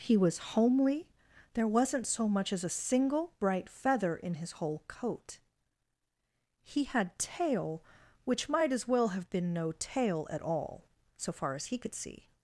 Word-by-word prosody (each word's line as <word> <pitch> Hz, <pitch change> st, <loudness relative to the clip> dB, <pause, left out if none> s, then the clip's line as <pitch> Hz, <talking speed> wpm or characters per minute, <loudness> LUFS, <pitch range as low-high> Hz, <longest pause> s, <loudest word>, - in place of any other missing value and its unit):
He 230 Hz, -3 st, +5 dB
was 170 Hz, -4 st, +4 dB, 0.2 s
homely. 270 Hz, +8 st, +5 dB, 0.5 s
There 225 Hz, -1 st, +2 dB
wasn't 245 Hz, +2 st, +3 dB
so 225 Hz, -1 st, +2 dB
much 200 Hz, -1 st, +1 dB
as 190 Hz, -2 st, -1 dB
a 175 Hz, -, -2 dB
single 275 Hz, -, +1 dB
bright 190 Hz, -3 st, +1 dB
feather 240 Hz, -11 st, +1 dB
in 175 Hz, +2 st, -5 dB
his 170 Hz, +2 st, -8 dB
whole 155 Hz, -2 st, -5 dB
coat. 245 Hz, -2 st, -6 dB, 1.3 s
He 290 Hz, -1 st, -1 dB
had 220 Hz, -8 st, -1 dB
tail 225 Hz, -, -1 dB, 0.4 s
which 250 Hz, +2 st, 0 dB
might 310 Hz, 0 st, +3 dB
as 250 Hz, -2 st, -1 dB
well 240 Hz, -2 st, +4 dB
have 185 Hz, -2 st, -6 dB
been 175 Hz, -3 st, -1 dB
no 165 Hz, -1 st, -1 dB
tail 175 Hz, -, -1 dB
at 155 Hz, -2 st, -4 dB
all, 160 Hz, -3 st, -4 dB, 0.3 s
so -, -, -3 dB
far 135 Hz, -, -3 dB
as 140 Hz, +2 st, -5 dB
he 250 Hz, -, -3 dB
could 225 Hz, -2 st, -8 dB
see. -, -, -9 dB
220 Hz, 170 wpm, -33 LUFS, 175-255 Hz, 1.3 s, He